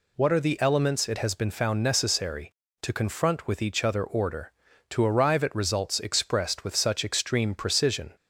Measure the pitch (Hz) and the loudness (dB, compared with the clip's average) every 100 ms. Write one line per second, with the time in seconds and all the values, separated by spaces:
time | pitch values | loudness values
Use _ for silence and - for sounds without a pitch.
0 | _ - 143 165 151 147 135 147 139 139 | _ 0 2 2 0 2 2 4 2 0
1 | - 113 110 98 107 - 113 107 123 131 | -2 -2 -2 0 -4 0 0 2 0 0
2 | 107 - 87 73 - _ _ _ - - | 0 -2 -2 -6 -12 _ _ _ -8 -2
3 | 107 - 160 170 - 101 107 - 113 101 | -4 0 0 0 -4 -2 -2 0 -2 -2
4 | - 110 98 76 - _ _ _ _ - | -2 -2 -2 -4 -12 _ _ _ _ 2
5 | 113 110 139 156 139 107 98 104 98 - | 4 4 4 4 0 0 0 0 -2 -4
6 | 107 - - 107 87 - 98 - 113 107 | -2 -2 0 0 0 -4 -4 0 0 -2
7 | 107 - - 123 110 98 98 - 143 - | -2 -4 0 0 0 -2 -2 2 2 0
8 | 78 - | -8 -16